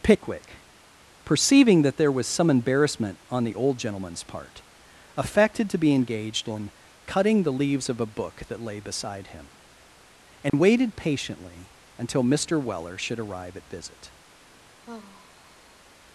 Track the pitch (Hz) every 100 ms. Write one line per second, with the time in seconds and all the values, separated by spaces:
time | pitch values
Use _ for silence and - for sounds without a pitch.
0 | - 208 - 82 - - - - - -
1 | - - - 151 - 277 247 175 143 127
2 | 151 131 117 - 170 131 117 135 147 -
3 | 104 90 - 123 117 98 135 123 113 101
4 | 92 85 - 85 67 - - - - -
5 | - - - - 214 - 208 185 156 139
6 | 120 110 110 107 - 107 101 - - -
7 | - 190 202 214 165 131 143 139 - 117
8 | 110 107 90 - - 107 117 104 101 -
9 | 113 98 95 82 71 - - - - -
10 | - - - - 143 143 185 240 254 -
11 | 170 139 - 104 87 87 92 - - -
12 | 117 143 123 147 - 160 123 92 85 92
13 | - 117 104 92 90 90 - 90 - -
14 | - - - - - - - - 233 226
15 | 202 190 - - - - - - - -
16 | -